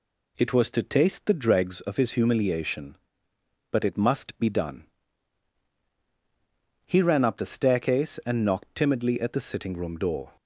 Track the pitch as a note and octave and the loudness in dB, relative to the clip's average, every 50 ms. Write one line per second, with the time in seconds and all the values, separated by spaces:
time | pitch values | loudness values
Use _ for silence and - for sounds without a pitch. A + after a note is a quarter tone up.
0 | _ _ _ _ _ _ _ - - - - B2 A#2 - - A#2+ G#2 _ - C3+ | _ _ _ _ _ _ _ -2 -2 2 4 2 2 2 0 -4 -4 _ 2 2
1 | D#3 F#3+ - - _ - G3 D3+ B2 A2+ G#2 F#2 F#2 F2+ F#2 - - G#2 G2+ - | 2 2 0 -2 _ 0 0 2 4 4 4 4 4 0 -6 -8 -8 -4 -2 0
2 | C3 - - A#2+ A#2 A#2+ A#2+ A2+ G#2 F#2+ E2+ D#2+ D#2 - - - C#2+ C#2 C#2+ _ | -2 0 2 0 2 2 2 2 2 0 0 -2 -4 -6 -6 -8 -10 -14 -16 _
3 | _ _ _ _ _ _ _ _ _ _ _ _ _ _ - A2 - G2+ - - | _ _ _ _ _ _ _ _ _ _ _ _ _ _ -2 0 0 0 0 2
4 | G2+ A#2+ C#3 - - - - _ A#2 A2 G2+ G#2 E2 C#2+ C2+ - - _ _ _ | 2 2 2 0 -6 -14 -6 _ -2 0 0 -2 -4 -4 -8 -14 -20 _ _ _
5 | _ _ _ _ _ _ _ _ _ _ _ _ _ _ _ _ _ _ _ _ | _ _ _ _ _ _ _ _ _ _ _ _ _ _ _ _ _ _ _ _
6 | _ _ _ _ _ _ _ _ _ _ _ _ _ _ _ _ _ _ - F#3 | _ _ _ _ _ _ _ _ _ _ _ _ _ _ _ _ _ _ 0 2
7 | F3+ E3+ D#3+ C#3 B2+ A2+ - - G2 - - - - C3 B2+ B2 - - B2+ C3 | 2 4 2 2 2 0 0 -2 -8 -8 -4 0 2 2 2 2 2 0 0 0
8 | D3+ - - - - A#2+ A#2+ A#2 G#2+ G#2 F#2+ F#2 - _ _ - D3+ C#3+ C#3 A#2+ | 0 -4 -6 -8 -6 -4 -2 0 2 0 0 -2 -4 _ _ -2 0 0 0 0
9 | A#2+ A#2+ A#2+ A#2+ - A#2+ - C3+ - - - G2 - F#2+ F#2 E2+ F2 E2 E2 D#2+ | 0 -2 -2 -2 -4 -4 -4 -6 -6 -4 -8 -8 -6 -6 -6 -6 -6 -8 -6 -4
10 | F#2+ F2 D#2+ C#2+ C2 - _ _ _ | -2 -2 -2 -4 -6 -12 _ _ _